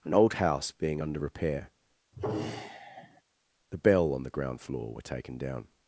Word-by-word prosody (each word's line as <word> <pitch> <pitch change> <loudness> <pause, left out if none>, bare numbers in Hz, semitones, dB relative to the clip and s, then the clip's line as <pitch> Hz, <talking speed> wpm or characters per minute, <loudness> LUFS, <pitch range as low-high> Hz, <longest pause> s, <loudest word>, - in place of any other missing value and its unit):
An - - -1
old 110 +2 +8
house 75 -7 +2
being 80 -1 -2
under 75 -1 -3
repair, 75 -1 -3 2.0
the - - -8
bell 85 -7 +6
on 65 0 -4
the 65 - -8
ground 65 -4 -4
floor 65 -2 -7
were - - -12
taken 65 - -8
down. 65 -2 -6
75 Hz, 155 wpm, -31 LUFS, 65-80 Hz, 2.0 s, old